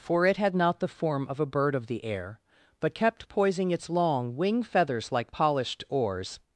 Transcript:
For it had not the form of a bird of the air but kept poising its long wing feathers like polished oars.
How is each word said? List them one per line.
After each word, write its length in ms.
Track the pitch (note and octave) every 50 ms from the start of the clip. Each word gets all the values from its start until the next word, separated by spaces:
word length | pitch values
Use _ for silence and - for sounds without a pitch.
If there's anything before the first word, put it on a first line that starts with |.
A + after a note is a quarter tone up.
For 240 | - - E3+ E3+ F3
it 120 | F#3 G3
had 180 | F#3+ G#3 G3+ F3+
not 240 | F#3 F3 E3+ F3 _
the 80 | F#3+
form 400 | E3+ - - E3+ D#3+ D3 C#3 C#3
of 120 | B2 C3+ C3+
a 60 | D#3
bird 300 | C#3 C3+ C#3+ C#3 C#3+ C#3
of 100 | C3 A2+
the 180 | A2 A#2+ G#2+ -
air 380 | A2 G#2 F#2+ F2 F#2+ A2 _ _ _ _ _ _ _ _ _
but 140 | - D#3+ -
kept 340 | - A3+ A3+ - _ - _
poising 420 | - G#3 G3 G3 F#3 F#3 F#3+ F3+
its 200 | F3 D#3+ - -
long 460 | E3 F3 F3 E3 D3 B2+ B2 A#2+ A#2+
wing 280 | C3+ F3+ G3 A3 B3 A3
feathers 480 | - - F#3+ E3+ C#3 B2+ A2+ - -
like 220 | C3 A#2+ A2+ -
polished 520 | - - D#3+ D3+ D3 C3+ B2 - - - - _
oars. 500 | C#3 C#3 A#2+ G2+ F#2+ F#2 F#2+ - - - _ _ _